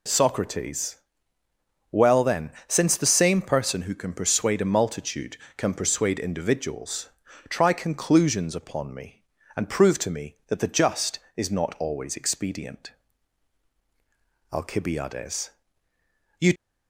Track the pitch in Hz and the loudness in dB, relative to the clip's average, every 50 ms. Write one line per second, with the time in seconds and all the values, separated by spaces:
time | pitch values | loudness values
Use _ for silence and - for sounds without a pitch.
0 | _ - - - 139 127 - - 95 - - 92 62 67 71 - - - - _ | _ -2 2 4 2 2 2 -2 -6 -4 -4 -6 -6 -6 -6 -6 -8 -8 -10 _
1 | _ _ _ _ _ _ _ _ _ _ _ _ _ _ _ _ _ _ - 104 | _ _ _ _ _ _ _ _ _ _ _ _ _ _ _ _ _ _ 4 6
2 | 117 120 123 127 123 127 110 82 78 76 - - - - - - 175 165 - - | 6 8 6 6 4 2 0 0 -4 -8 -12 -16 -8 0 2 2 2 2 0 0
3 | 147 - - - 175 180 190 190 185 - 143 135 123 - - 92 90 98 95 - | 2 2 4 4 4 4 4 2 2 2 0 2 2 0 -4 -4 -4 -6 -6 -6
4 | - 92 87 - 92 - - - - 110 107 98 98 98 98 107 117 110 - - | -6 -10 -8 -4 0 0 0 2 2 0 0 2 0 2 4 4 4 2 -2 -8
5 | - - - 73 64 - - - - - _ - - 101 90 - 95 - - - | -8 -8 -8 -8 -10 -10 -14 -18 -20 -20 _ -4 -2 -2 -2 0 -2 -2 0 2
6 | 110 98 95 - - 90 85 80 80 104 135 135 - - - - 65 - - - | 0 0 0 -2 -4 -6 -6 -4 0 0 0 0 0 -8 -8 -8 -10 -10 -10 -10
7 | - - _ _ _ - - - _ - - - 165 175 175 - - 170 151 - | -10 -14 _ _ _ -20 -20 -20 _ -12 0 2 2 2 2 0 -4 -6 -6 -6
8 | - - 147 165 170 151 113 104 87 80 80 85 - - - 78 71 69 65 65 | 2 6 6 6 6 4 2 -2 -4 -4 -6 -10 -12 -8 -8 -8 -8 -8 -10 -14
9 | 71 - - _ _ _ _ _ _ _ - 107 104 - - - 196 196 160 - | -14 -16 -20 _ _ _ _ _ _ _ -6 -6 -6 -6 4 4 6 6 6 2
10 | - 95 85 73 73 73 _ _ _ _ 110 - - - - - 165 127 - - | -4 -6 -6 -6 -8 -12 _ _ _ _ -2 -2 -2 -2 2 2 2 2 0 -2
11 | - - - - _ _ _ - 104 87 101 92 85 - - - 80 78 76 69 | -6 -6 -6 -10 _ _ _ -6 -4 -2 0 -2 -2 -2 -4 -6 -6 -6 -6 -6
12 | 65 69 - - - - - - 104 95 92 - 69 65 - _ - - _ _ | -8 -8 -10 -6 -4 -4 -4 -2 -4 -6 -6 -6 -10 -10 -14 _ -18 -20 _ _
13 | _ _ _ _ _ _ _ _ _ _ _ _ _ _ _ _ _ _ _ _ | _ _ _ _ _ _ _ _ _ _ _ _ _ _ _ _ _ _ _ _
14 | _ _ _ _ _ _ _ _ _ _ - 80 80 - - 104 87 90 82 73 | _ _ _ _ _ _ _ _ _ _ -6 -6 -6 -2 -4 -4 -2 -2 -2 -2
15 | 69 67 - 62 60 69 - - - - _ _ _ _ _ _ _ _ _ _ | -4 -6 -8 -10 -10 -8 -8 -8 -8 -10 _ _ _ _ _ _ _ _ _ _
16 | _ _ _ _ _ _ _ _ 170 180 175 - _ _ _ _ _ | _ _ _ _ _ _ _ _ 4 4 4 2 _ _ _ _ _